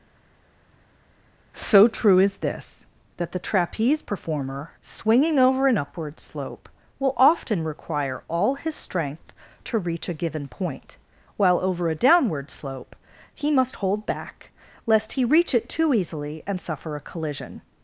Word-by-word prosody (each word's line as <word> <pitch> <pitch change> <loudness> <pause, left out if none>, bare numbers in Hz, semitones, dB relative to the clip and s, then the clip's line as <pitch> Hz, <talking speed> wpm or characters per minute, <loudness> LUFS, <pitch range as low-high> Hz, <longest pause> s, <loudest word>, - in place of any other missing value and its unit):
So 205 0 +7
true 205 -5 +4
is 195 +1 +3
this - - -6 0.3
that 175 -1 -4
the 180 - -3
trapeze 220 - +1
performer 145 -6 -5
swinging 265 +7 +2
over 260 +1 +5
an 240 - +3
upward 150 0 -6
slope - - -7 0.3
will 270 -1 +1
often 240 - +4
require 150 -3 -4
all 190 +11 +1
his 315 +2 -5
strength 160 -3 -5 0.3
to 225 - -1
reach 170 -3 -4
a - - -1
given 155 -3 -4
point, 185 -3 -7 0.4
while 180 -3 +4
over 180 -2 -1
a 160 - 0
downward 230 - +3
slope 135 -3 -8 0.4
he 295 0 -1
must 260 -2 +2
hold 205 +2 -1
back, - - -7 0.3
lest 220 -1 +2
he 265 - 0
reach 305 +3 +4
it 235 - +1
too 320 -2 +2
easily 155 -7 -3
and 195 -2 -3
suffer 155 -2 -5
a - - -10
collision. 155 -4 -7
190 Hz, 145 wpm, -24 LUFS, 160-250 Hz, 0.4 s, So